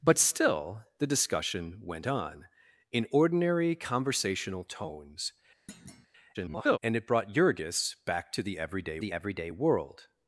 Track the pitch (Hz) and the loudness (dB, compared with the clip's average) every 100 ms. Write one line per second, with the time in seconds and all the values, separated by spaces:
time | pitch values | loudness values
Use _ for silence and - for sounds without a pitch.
0 | 156 160 - - 311 80 76 107 - _ | 6 6 6 4 2 2 -4 -10 -16 _
1 | 143 139 - 87 - 95 85 92 90 82 | 0 2 2 0 0 -4 -6 -10 -10 -6
2 | 104 135 76 73 - _ _ _ _ 117 | -2 -2 -4 -10 -20 _ _ _ _ -2
3 | 113 143 165 175 175 170 170 165 - 123 | 2 4 4 4 2 2 2 0 -2 0
4 | 131 127 101 92 - 95 87 - 80 76 | 0 0 0 -2 -4 -6 -8 -8 -8 -10
5 | 71 76 - _ _ _ - - - - | -14 -10 -10 _ _ _ -20 -20 -20 -20
6 | _ - _ - 87 85 196 - 113 113 | _ -20 _ -8 -6 -2 0 2 2 0
7 | - 117 104 110 180 117 80 - - - | 2 2 2 4 4 2 -4 -4 -4 -6
8 | - 87 - - 101 82 80 95 87 78 | -4 -4 -2 -6 -4 -4 -4 -4 -6 -6
9 | 104 85 98 90 85 85 160 110 69 - | -4 -4 -4 -6 -8 -2 0 0 -2 -14
10 | - _ | -20 _